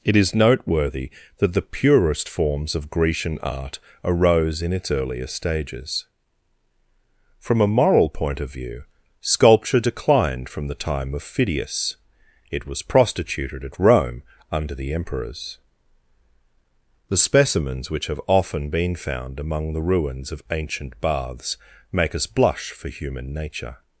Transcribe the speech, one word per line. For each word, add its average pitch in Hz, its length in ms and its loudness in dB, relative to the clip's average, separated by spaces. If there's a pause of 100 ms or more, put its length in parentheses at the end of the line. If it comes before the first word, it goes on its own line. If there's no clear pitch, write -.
It 104 120 2
is 101 180 4
noteworthy 80 760 2 (260)
that 90 160 0
the 95 80 2
purest 107 640 2
forms 73 460 -2
of 76 160 -4
Grecian 82 540 0
art 67 340 -8 (260)
arose 85 600 2
in 85 100 -2
its 92 160 -4
earlier 64 380 -2
stages. 73 800 -6 (1300)
From 117 240 0
a 101 60 6
moral 117 420 4
point 71 300 -4
of 73 120 -6
view, 62 320 -10 (360)
sculpture - 600 6
declined 104 720 0
from 73 180 -8
the 71 80 -6
time 67 380 -4
of 73 80 -6
Phidias. - 760 -4 (520)
It - 160 -6
was 69 160 -6
prostituted 69 840 0
at 67 160 -12
Rome 85 440 4 (280)
under 76 220 -4
the 65 180 -8
emperors. 73 680 -8 (1500)
The 98 80 0
specimens 71 720 2
which 76 160 -4
have 76 180 -4
often 92 440 2
been 85 260 0
found 67 440 -8
among 78 340 -4
the 78 80 -2
ruins 76 500 -2
of 73 180 -10
ancient 73 500 -6
baths 65 580 -4 (340)
make 87 240 0
us 76 100 -2
blush - 460 0
for - 180 -12
human 67 420 -10
nature. 73 500 -10 (200)